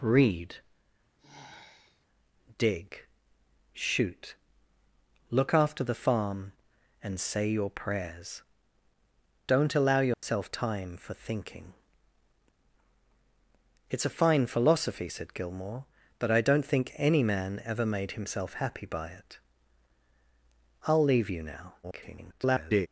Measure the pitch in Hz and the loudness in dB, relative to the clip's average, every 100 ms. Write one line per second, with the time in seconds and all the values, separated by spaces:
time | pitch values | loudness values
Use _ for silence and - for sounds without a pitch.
0 | 117 131 123 85 85 - _ _ _ _ | 6 6 6 2 -8 -16 _ _ _ _
1 | _ _ - - - - - - _ _ | _ _ -20 -20 -20 -20 -20 -20 _ _
2 | _ _ _ _ _ - 113 90 - - | _ _ _ _ _ 0 0 0 -10 -18
3 | - _ _ _ _ _ _ - - - | -20 _ _ _ _ _ _ -10 -4 0
4 | 101 - - - _ _ _ _ _ _ | 0 -4 -20 -20 _ _ _ _ _ _
5 | _ _ _ 120 135 160 151 - 120 117 | _ _ _ 0 4 4 2 0 -4 0
6 | - 117 104 98 98 _ _ _ _ _ | 2 2 0 -4 -8 _ _ _ _ _
7 | 104 95 - 104 107 107 101 - - 101 | -8 -6 -4 -2 0 0 -2 -6 -4 -4
8 | 87 82 85 - _ _ _ _ _ _ | -6 -10 -16 -18 _ _ _ _ _ _
9 | _ _ _ _ - 131 147 147 135 135 | _ _ _ _ 0 2 4 2 4 4
10 | 131 117 - 107 - - 117 104 92 87 | 2 0 -2 -4 -4 -4 -4 -2 -6 -10
11 | - - - 110 - 85 90 - _ _ | -12 -12 -6 -6 -6 -16 -18 -20 _ _
12 | _ _ _ _ _ _ _ _ _ _ | _ _ _ _ _ _ _ _ _ _
13 | _ _ _ _ _ _ _ _ _ 127 | _ _ _ _ _ _ _ _ _ -2
14 | - - 165 156 120 120 131 160 - - | -2 2 4 6 2 4 4 4 0 -6
15 | 87 - 87 - 90 92 95 123 - _ | -8 -8 -10 -8 -8 -6 -8 -10 -14 _
16 | _ _ 113 113 117 147 139 135 127 - | _ _ 2 4 6 2 2 0 -2 0
17 | 147 160 113 98 95 101 117 110 110 101 | 2 4 4 0 -2 -6 -6 -2 -2 -2
18 | 98 - 98 - 92 - 127 - 101 82 | -4 -6 -6 -6 -6 -4 -6 -6 -8 -6
19 | 82 90 _ - _ _ _ _ _ _ | -6 -12 _ -20 _ _ _ _ _ _
20 | _ _ _ _ _ _ _ _ - 156 | _ _ _ _ _ _ _ _ 2 4
21 | 143 127 101 85 78 73 87 - 90 - | 6 4 2 -4 -6 -12 -16 -14 -14 -14
22 | - 82 87 - 127 127 - 104 87 | -16 -16 -18 -4 0 0 2 2 4